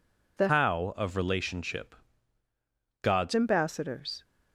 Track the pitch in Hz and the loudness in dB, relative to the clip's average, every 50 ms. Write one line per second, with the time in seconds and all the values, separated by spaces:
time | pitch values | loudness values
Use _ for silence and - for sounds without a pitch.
0 | _ _ _ _ _ _ _ - 196 190 151 147 139 110 87 82 87 98 - - | _ _ _ _ _ _ _ 0 2 4 4 4 4 2 2 0 -2 -4 -2 -4
1 | 107 90 87 95 90 90 92 95 - - 92 87 - - - - - _ - - | -4 -2 0 -2 0 0 0 0 -2 -4 -6 -6 -6 -6 -8 -8 -10 _ -20 -20
2 | _ _ _ _ _ _ _ _ _ _ _ _ _ _ _ _ _ _ _ _ | _ _ _ _ _ _ _ _ _ _ _ _ _ _ _ _ _ _ _ _
3 | - 104 95 92 90 85 - 226 233 226 214 175 156 156 - - 151 - 120 131 | 0 2 2 2 2 2 0 0 2 4 2 2 2 0 -4 -8 -8 -8 -8 -10
4 | 135 - - - _ _ _ _ _ _ | -10 -12 -12 -12 _ _ _ _ _ _